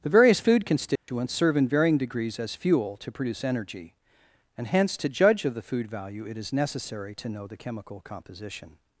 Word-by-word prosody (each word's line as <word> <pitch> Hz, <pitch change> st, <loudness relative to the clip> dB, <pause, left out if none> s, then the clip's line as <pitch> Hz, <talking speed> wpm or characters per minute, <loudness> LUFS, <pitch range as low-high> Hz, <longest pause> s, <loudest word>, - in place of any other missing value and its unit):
The 150 Hz, -, -3 dB
various 225 Hz, +2 st, +9 dB
food 230 Hz, -2 st, +4 dB
constituents 130 Hz, -6 st, -2 dB
serve 165 Hz, -2 st, +2 dB
in 140 Hz, -3 st, +4 dB
varying 150 Hz, +2 st, +4 dB
degrees 120 Hz, -4 st, -5 dB
as 115 Hz, -2 st, -5 dB
fuel 105 Hz, -, +1 dB
to -, -, -11 dB
produce 125 Hz, -3 st, -6 dB
energy, 100 Hz, -10 st, -5 dB, 0.6 s
and 120 Hz, -, -7 dB
hence 190 Hz, +6 st, +2 dB
to 145 Hz, -, -3 dB
judge 200 Hz, -, +4 dB
of 140 Hz, -, 0 dB
the 115 Hz, -, -8 dB
food 120 Hz, -2 st, -6 dB
value 105 Hz, 0 st, -10 dB
it 110 Hz, +1 st, -10 dB
is 105 Hz, -, -8 dB
necessary 135 Hz, -8 st, -4 dB
to 120 Hz, -, -9 dB
know 105 Hz, -2 st, -9 dB
the -, -, -14 dB
chemical 105 Hz, -4 st, -11 dB
composition. 100 Hz, +1 st, -14 dB
120 Hz, 195 wpm, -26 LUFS, 105-150 Hz, 0.6 s, various